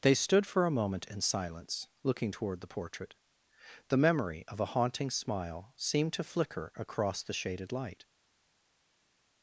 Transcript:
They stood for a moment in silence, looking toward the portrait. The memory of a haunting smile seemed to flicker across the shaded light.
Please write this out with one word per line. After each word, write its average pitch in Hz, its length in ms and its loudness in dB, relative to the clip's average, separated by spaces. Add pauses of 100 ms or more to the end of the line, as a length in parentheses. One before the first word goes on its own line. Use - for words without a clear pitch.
They 139 140 8
stood 196 320 4
for 180 180 4
a 170 60 2
moment 101 380 0
in 101 120 -6
silence, 87 680 -2 (140)
looking 123 300 0
toward 95 320 -4
the 95 120 -16
portrait. - 420 -8 (720)
The 131 80 4
memory 131 500 2
of 101 100 -8
a 104 140 0
haunting 123 380 0
smile 92 680 -4
seemed 156 380 0
to 180 100 -4
flicker - 500 -4
across 104 480 -2
the - 120 -6
shaded 92 380 -6
light. 123 340 -8 (1400)